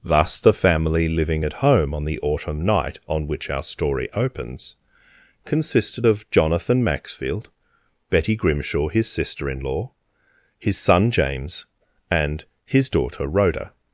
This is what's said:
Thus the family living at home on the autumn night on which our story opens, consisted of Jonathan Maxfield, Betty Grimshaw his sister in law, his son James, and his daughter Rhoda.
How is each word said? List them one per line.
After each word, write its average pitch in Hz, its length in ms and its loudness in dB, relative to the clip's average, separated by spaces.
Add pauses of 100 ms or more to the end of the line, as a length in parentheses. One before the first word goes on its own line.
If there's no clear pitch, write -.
Thus 78 360 2
the 107 140 6
family 80 540 2
living 80 380 0
at 76 120 -4
home 101 380 2
on 73 120 -4
the 78 160 -4
autumn 76 440 -4
night 95 340 0 (100)
on 78 180 -2
which 73 240 -6
our 67 120 -4
story 69 520 -2
opens, 69 640 -4 (680)
consisted 123 640 0
of 107 260 2
Jonathan 85 520 2
Maxfield, 73 680 -4 (600)
Betty 92 240 2
Grimshaw 76 540 0
his 113 220 0
sister - 380 -4
in 65 120 -6
law, 69 300 -4 (680)
his - 180 0
son 98 340 4
James, 69 540 -2 (460)
and 78 340 -2 (200)
his 135 240 2
daughter 71 400 -2
Rhoda. 90 440 0 (240)